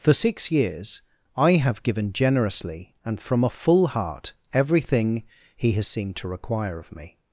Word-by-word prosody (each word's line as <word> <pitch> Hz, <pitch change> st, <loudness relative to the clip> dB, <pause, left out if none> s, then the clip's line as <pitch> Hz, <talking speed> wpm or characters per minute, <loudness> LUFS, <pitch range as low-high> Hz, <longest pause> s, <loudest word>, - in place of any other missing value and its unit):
For 150 Hz, -, +5 dB
six 225 Hz, -, +5 dB
years, 110 Hz, -, -1 dB, 0.3 s
I 165 Hz, +6 st, +5 dB
have 130 Hz, -7 st, -1 dB
given 110 Hz, -4 st, -3 dB
generously 100 Hz, -8 st, 0 dB
and 110 Hz, -2 st, -6 dB
from 125 Hz, -3 st, 0 dB
a 125 Hz, -, 0 dB
full 180 Hz, +3 st, +3 dB
heart -, -, -6 dB, 0.2 s
everything 130 Hz, -6 st, 0 dB, 0.3 s
he 115 Hz, -2 st, -1 dB
has 105 Hz, 0 st, +4 dB
seemed 100 Hz, -3 st, +3 dB
to 95 Hz, -, -7 dB
require 95 Hz, -1 st, -6 dB
of 80 Hz, -, -17 dB
me. -, -, -19 dB
115 Hz, 165 wpm, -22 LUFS, 100-135 Hz, 0.3 s, For